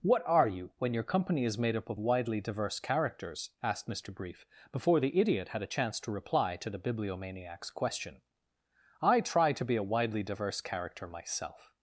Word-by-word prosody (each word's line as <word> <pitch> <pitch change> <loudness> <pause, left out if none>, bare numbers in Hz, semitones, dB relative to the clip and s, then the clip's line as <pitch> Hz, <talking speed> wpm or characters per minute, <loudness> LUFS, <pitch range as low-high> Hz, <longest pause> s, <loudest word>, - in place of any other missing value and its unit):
"What 245 -1 +5
are 165 0 +7
you 90 -2 -6
when 125 -2 0
your 115 - 0
company 180 -7 +1
is 110 -2 -1
made 115 -1 +2
up 110 0 -4
of 115 -3 -5
widely 115 0 +1
diverse 105 -1 -3
characters?" - - -2
asked - - -2
Mister 100 - -6
Brief 95 -2 -11 0.3
before 170 -2 +4
the 145 +6 +3
Idiot 200 -1 +3
had 110 -2 -4
a 100 - -5
chance 125 -6 0
to 110 - -5
reply 95 -2 +1
to 110 - -7
the 100 - -7
Bibliomaniac's 95 -5 -5
question. - - -4 0.8
"I 240 - +7
try 165 -7 +4
to 130 - -2
be 120 -1 +2
a 100 -3 -1
widely 110 -2 +1
diverse 100 0 -3
character 90 - -6
myself." 85 0 -7
110 Hz, 190 wpm, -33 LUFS, 100-125 Hz, 0.8 s, are